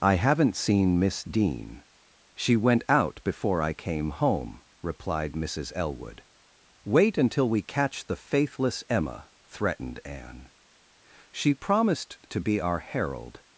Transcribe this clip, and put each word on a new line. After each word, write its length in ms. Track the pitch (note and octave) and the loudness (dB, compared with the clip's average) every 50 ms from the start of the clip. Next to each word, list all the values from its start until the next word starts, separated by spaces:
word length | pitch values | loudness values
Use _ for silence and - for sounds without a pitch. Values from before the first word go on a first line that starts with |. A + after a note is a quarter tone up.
| - | 4
"I 120 | G2 G2 | 4 4
haven't 400 | E2+ F2+ C3 D3+ D3+ D#3 A#2 F2 | 4 4 2 4 4 4 2 2
seen 420 | - - - G#2 G2+ G2 F#2 F2 | 0 0 2 4 4 4 4 4
Miss 260 | F2 F#2 G2 - - - | 4 2 2 0 -2 -10
Dean. 600 | - - A2 G#2+ E2+ C2 A#1 G#1+ G#1+ A#1+ C2 - _ _ _ _ _ _ _ _ _ _ | -4 0 0 2 2 0 -4 -10 -12 -16 -18 -20 _ _ _ _ _ _ _ _ _ _
She 240 | - - - A#2+ | -6 2 2 2
went 260 | A2 G#2 B2 A#2+ A#2 - - | 4 6 4 4 4 4 4
out 320 | C#3 D3 F#2+ D2+ - - _ | 4 4 4 0 -4 -4 _
before 380 | G2 - - - G#2 F#2 E2 | -4 -4 -2 -2 0 0 2
I 120 | D#2 D#2+ D#2 | 0 0 -2
came 360 | - - F#2 E2 D2+ D2+ D#2 | -4 -4 -4 -2 -2 -2 -4
home," 520 | C#2+ - D3 C#3 G#2 D2 B1 A1+ G1+ - _ _ _ _ | -2 0 0 2 2 0 -4 -8 -14 -16 _ _ _ _
replied 540 | - E2+ D#2+ _ - F#2+ E2 D#2 D#2 D2+ D2 | -6 -6 -6 _ -6 -4 -4 -2 -4 -4 -4
Missus 360 | D#2+ D#2+ D2+ - D#2+ C#2+ - - | -4 -4 -4 -6 -8 -8 -6 -4
Elwood. 480 | F2+ E2+ D2+ C#2 A#1+ B1 A1+ G#1 - - _ _ _ _ _ _ _ _ _ _ _ _ | -4 -4 -4 -4 -8 -12 -14 -16 -18 -20 _ _ _ _ _ _ _ _ _ _ _ _
"Wait 340 | G2+ G#2+ D#3 G3 A3+ - - | 2 4 4 4 4 2 2
until 300 | C3+ A#2 - C#3+ C3 A#2 | 2 2 2 2 0 2
we 140 | A2+ G#2+ | 2 0
catch 440 | - - - C#3+ C#3 C3+ - - - | -2 -2 -2 0 0 0 -2 -8 -6
the 80 | - F2+ | -6 -8
faithless 720 | - - - - C#3+ D3 C#3+ - - C3 B2+ - - - - | -8 -4 -2 0 0 0 0 -2 -2 -2 -2 -2 -4 -4 0
Emma," 420 | B2 G2+ D#2+ C2+ A1+ G#1+ - - _ _ _ | 0 0 0 -2 -6 -12 -18 -20 _ _ _
threatened 540 | _ - - G#2+ F#2+ - - B1+ B1+ A#1+ - - | _ -6 -2 -2 -2 -2 -2 -8 -10 -10 -12 -12
Anne. 460 | C#2+ C#2+ C2+ A#1+ A#1+ B1 B1+ C2 C2 _ _ _ _ _ _ _ _ _ _ _ _ - - - _ | -12 -12 -12 -12 -14 -16 -18 -18 -20 _ _ _ _ _ _ _ _ _ _ _ _ -20 -20 -20 _
"She 200 | - - - D3 | -12 -2 0 0
promised 680 | C#3 _ - - G3 G#3+ A3+ G#3+ E3 - - _ - _ - _ | 0 _ 0 0 2 4 4 2 2 0 -4 _ -16 _ -18 _
to 120 | - G#2+ | -6 -2
be 200 | D#2+ G#2+ G#2+ G2+ | 0 0 0 0
our 180 | D#2 F2 F2 E2 | 0 0 -2 -2
herald. 600 | - - - C3+ F#2+ C#2+ C2+ A#1 A1+ A#1+ A#1+ - _ _ _ | -4 -4 -4 -2 -2 -2 -4 -8 -10 -14 -16 -20 _ _ _